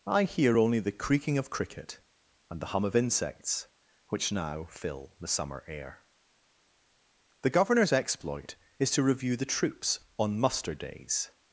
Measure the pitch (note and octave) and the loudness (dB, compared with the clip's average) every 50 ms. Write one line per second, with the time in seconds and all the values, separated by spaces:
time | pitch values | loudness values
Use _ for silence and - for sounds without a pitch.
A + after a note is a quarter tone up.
0 | _ G2 G2 G3+ G3+ F3+ - - D3 A#2+ A#2 A#2 A2+ A2+ A#2+ A2+ F#2 G2+ - - | _ 2 2 2 2 2 2 4 6 6 8 8 6 6 4 2 0 -2 -4 -4
1 | - - C#3 C#3+ - D#3 C#3+ C#3 C3+ - - - G2 - - - - - - - | 0 2 2 2 2 0 0 0 -2 -2 -4 -4 -4 -4 -6 -14 -14 -14 -16 -18
2 | _ _ _ _ _ _ _ _ _ _ E2+ D#2 - - - G2 G#2 G2+ G2+ A#2+ | _ _ _ _ _ _ _ _ _ _ -10 -8 -8 -4 -2 0 0 4 2 2
3 | B2 A#2+ - - F2+ D2 - - - - - - - _ _ _ _ _ _ _ | 2 2 0 -2 -2 -4 -8 -10 -8 -6 -6 -6 -8 _ _ _ _ _ _ _
4 | _ _ G#2+ G2+ - - G#2 G2 E2 D2+ D2+ D#2 D#2+ - - - - E2+ C#2+ C2+ | _ _ -4 -2 -2 -2 -2 -2 -2 -2 -4 -6 -8 -10 -12 -8 -8 -8 -6 -8
5 | C2+ - _ _ E2+ - - - D#2 C#2+ C#2 C2+ - - D#2 D2 C#2 C#2 - - | -12 -16 _ _ -6 -4 -4 -4 -4 -6 -8 -10 -12 -12 -12 -10 -10 -12 -14 -18
6 | _ _ _ _ _ _ _ _ _ _ _ _ _ _ _ _ _ _ _ _ | _ _ _ _ _ _ _ _ _ _ _ _ _ _ _ _ _ _ _ _
7 | _ _ _ _ _ _ _ _ - C3+ - F3 F#3+ - A#3+ A#3+ G#3+ D3+ C3+ C3 | _ _ _ _ _ _ _ _ -2 2 4 4 4 4 4 4 4 4 4 2
8 | - - - - - D#2 C#2+ D2 C2+ - - _ _ _ _ _ C3+ C3 - D3+ | 2 -2 -6 -6 -4 -6 -6 -6 -8 -14 -18 _ _ _ _ _ -2 0 2 2
9 | C3+ C3+ C3 B2+ B2+ B2+ B2 A#2 C3 C3 - - - G2+ - - - - - - | 2 2 2 2 0 -2 -2 -2 -2 -4 -2 -2 -2 -2 -4 -4 -4 -4 -4 -4
10 | - _ _ - G#2+ G#2 G#2 G#2+ B2+ C3 - - - F2 D#2 C#2+ - C2+ C#2 C2+ | -8 _ _ -2 0 0 2 2 0 0 0 -2 -6 -6 -6 -6 -8 -12 -12 -14
11 | - - - - - - _ _ _ _ | -8 -6 -6 -6 -6 -8 _ _ _ _